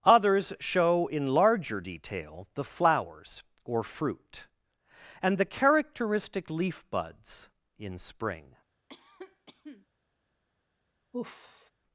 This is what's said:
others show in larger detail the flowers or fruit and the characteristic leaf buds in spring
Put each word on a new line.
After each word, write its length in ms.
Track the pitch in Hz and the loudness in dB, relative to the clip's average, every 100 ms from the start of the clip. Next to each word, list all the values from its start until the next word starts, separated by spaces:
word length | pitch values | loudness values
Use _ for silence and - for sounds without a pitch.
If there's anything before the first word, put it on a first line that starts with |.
others 500 | - 226 202 196 190 - | 8 8 6 0 -2 -10
show 480 | - 185 170 175 175 | -2 2 4 2 0
in 200 | 151 135 | -2 0
larger 540 | 139 208 226 147 104 | 4 4 4 -2 -8
detail 680 | 87 85 - 98 76 80 98 | -8 -12 -8 -8 -8 -16 -12
the 100 | - | -10
flowers 760 | 135 - 170 147 87 78 - - _ _ - | -10 2 2 4 -2 -14 -18 -18 _ _ -4
or 160 | 117 | -4
fruit 640 | 104 - 143 87 _ - - _ _ _ _ - - - | -4 -4 -4 -4 _ -20 -20 _ _ _ _ -20 -20 -4
and 160 | 185 190 | -2 0
the 60 | |
characteristic 1040 | 190 - 269 311 294 - 226 208 - 190 - | -2 2 4 4 0 -6 -2 -2 -4 -10 -6
leaf 340 | 160 190 - _ | -4 -4 -6 _
buds 580 | 98 82 - - - - _ _ _ | -6 -6 -12 -18 -18 -20 _ _ _
in 200 | 104 90 | -12 -10
spring 580 | - - 110 82 69 62 _ _ _ - _ _ 381 _ - _ 302 214 190 _ _ _ _ _ _ _ _ _ _ _ _ 247 - - - - _ _ _ | -12 -6 -6 -6 -14 _ _ _ _ -20 _ _ -20 _ -20 _ -20 -20 _ _ _ _ _ _ _ _ _ _ _ _ _ -10 -10 -14 -20 -20 _ _ _